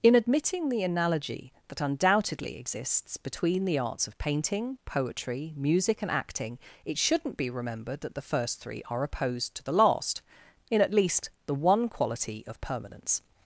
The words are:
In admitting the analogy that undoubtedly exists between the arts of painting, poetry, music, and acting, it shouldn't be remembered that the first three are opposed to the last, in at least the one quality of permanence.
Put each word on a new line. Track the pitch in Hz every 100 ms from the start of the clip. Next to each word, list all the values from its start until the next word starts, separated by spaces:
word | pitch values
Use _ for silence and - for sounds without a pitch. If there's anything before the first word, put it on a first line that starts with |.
In | 233
admitting | 240 226 294 - 359 302
the | 233
analogy | 185 175 170 160 - 117 123 _ -
that | -
undoubtedly | 143 139 185 208 - 147 123 -
exists | 123 110 127 - - -
between | 135 - 170 185
the | 190 147
arts | 120 - -
of | -
painting, | 151 147 151 202 240 269
poetry, | - 143 127 - - 123 160
music, | 151 139 175 196 214
and | 202
acting, | 143 - - 113 120 - -
it | - 151
shouldn't | - 320 - -
be | 127
remembered | 123 120 113 113 139
that | 135
the | -
first | - 135 117 -
three | 117 113 -
are | 120
opposed | 143 - 131 123 -
to | -
the | -
last, | 170 214 - - - _ - - _ _
in | 220
at | 202
least | 208 180 - - _
the | -
one | 139 165 208 240
quality | - 117 117 - 107 117
of | 113
permanence. | - 123 - - - - _ _